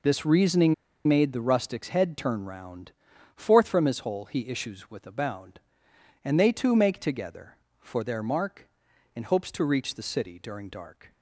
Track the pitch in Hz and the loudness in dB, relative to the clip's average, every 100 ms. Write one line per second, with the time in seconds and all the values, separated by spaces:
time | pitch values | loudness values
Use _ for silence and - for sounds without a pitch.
0 | 143 139 156 165 190 175 165 156 _ _ | 0 0 4 4 4 4 4 2 _ _
1 | 151 147 147 123 117 127 - 120 - 175 | 2 4 2 0 0 0 0 -10 -4 0
2 | 185 151 135 113 98 95 92 90 90 _ | 0 -2 -4 -4 -8 -12 -14 -16 -18 _
3 | _ _ _ _ - 226 220 185 151 123 | _ _ _ _ 6 6 6 2 2 0
4 | 117 101 104 139 120 123 117 95 - 107 | -6 -8 -6 -6 -6 -8 -10 -14 -16 -18
5 | - 110 143 95 95 - _ _ _ _ | -12 -6 -6 -6 -16 -20 _ _ _ _
6 | _ _ 143 151 214 233 254 233 202 185 | _ _ 0 4 4 2 2 4 2 0
7 | - 131 90 90 90 _ _ _ - 120 | -4 -4 -10 -14 -20 _ _ _ -6 -4
8 | 110 113 110 151 196 - _ _ _ _ | -4 -6 -2 -2 -4 -10 _ _ _ _
9 | _ - 110 185 - - 147 139 - - | _ -14 0 0 0 -4 -2 0 -4 -10
10 | - 139 98 87 113 104 101 98 82 - | -8 -6 -6 -12 -14 -12 -12 -14 -16 -20
11 | - _ | -20 _